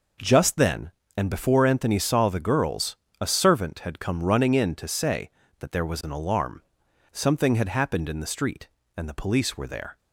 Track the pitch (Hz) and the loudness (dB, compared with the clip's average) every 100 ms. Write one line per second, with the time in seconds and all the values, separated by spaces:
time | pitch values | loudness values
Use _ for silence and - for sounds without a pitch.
0 | _ _ 95 131 180 - 113 60 71 _ | _ _ 4 4 4 2 2 2 -10 _
1 | _ - 98 98 - 131 131 131 117 101 | _ -4 -2 -2 2 4 4 2 2 0
2 | - 120 110 90 85 147 82 53 - - | 2 2 2 0 0 0 0 -4 -8 -10
3 | _ _ 95 - 190 151 85 - 87 80 | _ _ -4 4 4 4 0 -6 -10 -8
4 | - 85 87 113 131 131 101 80 85 - | -6 -2 2 4 4 2 2 -2 -6 -4
5 | 156 98 - _ _ _ - 90 80 82 | -2 -2 -6 _ _ _ -6 -4 -4 -4
6 | 78 73 82 104 64 - _ _ _ _ | -6 -6 -4 -2 -4 -8 _ _ _ _
7 | _ - 135 147 139 117 101 127 139 92 | _ -2 0 2 2 2 0 -2 -2 -2
8 | 78 78 80 - 135 - - _ _ - | -2 -6 -8 -4 -4 -6 -18 _ _ -10
9 | 78 73 98 123 - - 65 50 - - | -8 -6 0 0 0 -6 -8 -8 -10 -16
10 | _ | _